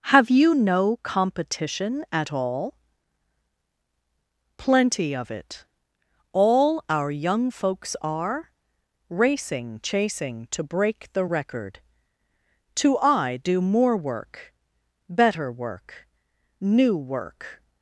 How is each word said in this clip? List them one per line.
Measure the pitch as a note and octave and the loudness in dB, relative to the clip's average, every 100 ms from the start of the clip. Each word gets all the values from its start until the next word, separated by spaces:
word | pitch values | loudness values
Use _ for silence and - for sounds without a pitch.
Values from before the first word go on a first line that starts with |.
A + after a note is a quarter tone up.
"Have | - C4+ A#3 | 6 4 6
you | B3+ D#4+ | 4 6
no | D4+ G3+ F3+ G3+ A#3 | 4 2 2 2 -2
competition | - F#3+ F#3+ - E3 - D#3 - G3+ C#4 - | -4 -2 -2 -2 -8 -6 -6 -4 -4 -6 -4
at | E3 D3+ | -4 -4
all?" | D3 B2 B2+ G#3 _ _ _ _ _ _ _ _ _ _ _ _ _ _ _ _ _ _ - | -4 -4 -4 -8 _ _ _ _ _ _ _ _ _ _ _ _ _ _ _ _ _ _ -6
"Plenty | - C4 B3 - D#3+ C3+ | 2 4 4 0 -4 -4
of | A#2+ | -6
it. | G#2+ - - _ _ _ _ _ _ _ | -10 -12 -20 _ _ _ _ _ _ _
All | F#3+ G#3 B3 D4 D#4+ - | 2 4 6 4 0 -2
our | D#3 C#3+ | -2 -2
young | D3 E3 G#3+ B3+ | -2 -2 0 -2
folks | - F#3+ F#3 - - | -2 -2 -2 -8 -6
are? | D#3 D#3 F3+ C4+ - _ _ _ _ _ _ | -6 -4 -4 -6 -10 _ _ _ _ _ _
racing | F3 B3 C#4+ - C3+ A#2+ A2 | 0 0 0 -6 -8 -8 -10
chasing | - G3 G#3 - C#3 A#2 A#2 | -4 -2 -2 -4 -8 -8 -8
to | - | -8
break | D3 F3 G#3 A3 - | -4 -2 -2 -2 -8
the | F#3+ | -4
record; | F3+ E3 - B2 G2+ - _ _ _ _ _ _ _ _ _ - | -2 -4 -4 -10 -12 -16 _ _ _ _ _ _ _ _ _ 0
to | C#4+ C4 | 2 4
I | C4+ C4+ B2+ B2+ | 2 2 0 -4
do | F3+ F3+ | -2 0
more | F#3 G#3+ B3 G#3+ | 2 2 2 0
work, | C#3+ A2+ - - - _ _ _ _ _ _ | -4 -8 -10 -20 -20 _ _ _ _ _ _
better | F3+ A#3 D#3+ C3+ | 2 2 2 -8
work, | A#2+ A#2+ F#2 - - _ _ _ _ _ _ | -6 -8 -8 -16 -20 _ _ _ _ _ _
new | G3 A3+ C4 F3 | 2 4 4 2
work. | C3 C3 F2+ _ - - _ _ | -4 -6 -8 _ -20 -20 _ _